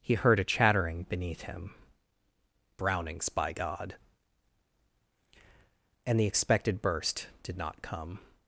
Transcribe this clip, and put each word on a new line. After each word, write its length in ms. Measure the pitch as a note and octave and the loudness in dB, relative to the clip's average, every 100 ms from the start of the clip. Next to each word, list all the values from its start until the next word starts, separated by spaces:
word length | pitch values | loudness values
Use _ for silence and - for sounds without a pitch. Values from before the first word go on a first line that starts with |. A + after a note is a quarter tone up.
He 140 | - | 2
heard 240 | A2+ B2+ G#2 | 4 6 6
a 40 | |
chattering 600 | F#2 - A2 G#2 E2+ E2 | 4 4 6 6 0 -4
beneath 400 | F2+ F2+ F2 D#2+ | -4 -4 -4 -6
him 320 | - F2+ F2 - - _ _ _ _ _ _ _ _ - | -10 -10 -12 -16 -20 _ _ _ _ _ _ _ _ -2
Brownings, 520 | F#2+ F#2 E2 E2+ - | 0 0 -4 -6 -4
by 240 | - D#2 | -2 -4
God! 420 | - E2+ F#2 F#2+ - - _ _ _ _ _ _ _ _ _ _ _ _ - - - _ _ _ _ | -2 -4 -4 -10 -12 -20 _ _ _ _ _ _ _ _ _ _ _ _ -20 -20 -20 _ _ _ _
and 140 | - A2 | 0 2
the 60 | |
expected 560 | G#2+ - - A2 - G2 | 2 0 2 2 2 0
burst 460 | G2 D#2+ - - - - | -2 -2 -4 -6 -12 -14
did 160 | - F2+ | -12 -6
not 260 | D#2+ - | -6 -8
come. 380 | - E2+ D#2+ G2 - _ | -10 -8 -8 -12 -16 _